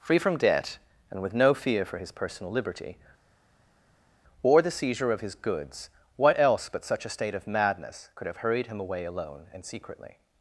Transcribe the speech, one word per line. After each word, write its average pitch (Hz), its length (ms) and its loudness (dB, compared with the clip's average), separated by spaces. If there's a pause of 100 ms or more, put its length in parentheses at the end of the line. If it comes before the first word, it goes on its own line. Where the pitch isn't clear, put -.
Free 165 160 2
from 175 200 2
debt, 90 420 2 (320)
and 95 100 -6
with 95 140 -4
no 131 180 6
fear 110 320 0
for 90 140 -10
his 92 120 -10
personal 92 440 -8
liberty, - 440 -6 (1500)
or 143 180 8
the 170 80 0
seizure 127 420 -2
of 107 100 -2
his 101 120 -8
goods, 76 560 -6 (280)
what 143 220 6
else 131 300 4
but - 160 -8
such - 180 -4
a 113 60 -8
state 104 240 -4
of 95 140 -8
madness 101 680 0
could 92 100 -10
have 87 120 -8
hurried 117 280 -2
him 107 140 -8
away 92 240 -6
alone 80 480 -8
and 92 120 -14
secretly? - 540 -14 (220)